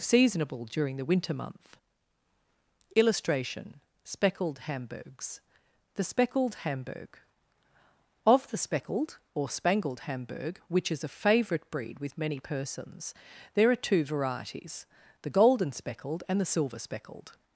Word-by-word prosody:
Seasonable 180 Hz, -, +4 dB
during 135 Hz, +3 st, -2 dB
the 135 Hz, -, -5 dB
winter 180 Hz, +3 st, +2 dB
month. -, -, -11 dB, 1.2 s
Illustration: 150 Hz, -, +2 dB, 0.2 s
SPECKLED 180 Hz, -8 st, -1 dB
HAMBURGS. 125 Hz, -, -8 dB, 0.5 s
THE 195 Hz, -, -1 dB
SPECKLED 250 Hz, +4 st, +1 dB
HAMBURG. 135 Hz, -5 st, -7 dB, 1.1 s
Of 260 Hz, +5 st, +7 dB
the -, -, -4 dB
speckled, 310 Hz, -, -2 dB, 0.2 s
or 145 Hz, -2 st, -1 dB
spangled 175 Hz, -3 st, 0 dB
Hamburg 135 Hz, +5 st, -7 dB
which 180 Hz, 0 st, +1 dB
is 155 Hz, -3 st, -3 dB
a 150 Hz, -, -7 dB
favourite 205 Hz, -7 st, +3 dB
breed 125 Hz, -5 st, -7 dB
with 145 Hz, +1 st, -7 dB
many 155 Hz, -3 st, -2 dB
persons, 135 Hz, 0 st, -7 dB, 0.4 s
there 220 Hz, +3 st, +7 dB
are 250 Hz, -1 st, +1 dB
two 185 Hz, -6 st, +5 dB
varieties, 140 Hz, -4 st, -5 dB, 0.3 s
the -, -, -6 dB
golden 205 Hz, -, +6 dB
speckled 140 Hz, +7 st, -7 dB
and 190 Hz, +2 st, +1 dB
the -, -, +1 dB
silver 140 Hz, -9 st, -1 dB
speckled. -, -, -11 dB
155 Hz, 125 wpm, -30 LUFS, 135-200 Hz, 1.2 s, Of